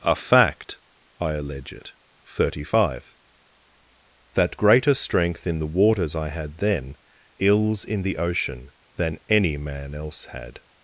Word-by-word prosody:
A - - +3
fact - - +3 0.4
I 80 - -2
allege 70 -3 -7
it, - - -14 0.3
thirty 75 +10 -1
five 70 - -1 1.2
That - - +1
greater 125 +7 +5
strength 85 -10 0
in 85 -3 -2
the 80 - -3
waters 90 -1 +2
I 80 -1 -3
had 75 +1 -8
then, 80 -10 -1 0.4
Ills 105 +2 +3
in 105 -3 -4
the 95 0 -2
ocean, 70 -7 -3 0.3
than 80 -2 -3
any 100 -9 +3
man 70 -1 -8
else 75 +1 -3
had. - - -13
80 Hz, 140 wpm, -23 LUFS, 75-100 Hz, 1.2 s, greater